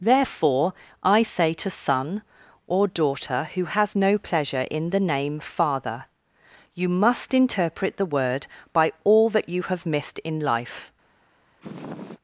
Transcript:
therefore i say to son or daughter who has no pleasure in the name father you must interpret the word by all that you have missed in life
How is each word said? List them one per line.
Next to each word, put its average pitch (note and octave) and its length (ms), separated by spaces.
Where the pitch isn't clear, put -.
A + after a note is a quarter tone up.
therefore F3+ 720
i G#3 180
say E3 320
to - 160
son C#3+ 540
or F#3+ 220
daughter C#3+ 640
who F#3 120
has G3+ 300
no G3 220
pleasure C#3+ 540
in D#3+ 180
the F#3+ 100
name D3 400
father C3+ 680
you F3+ 160
must G#3 460
interpret G3 640
the F#3 140
word C3 360
by D#3+ 200
all A3 260
that G#3 180
you F3 140
have F3+ 240
missed D3+ 380
in D#3 160
life A#2+ 520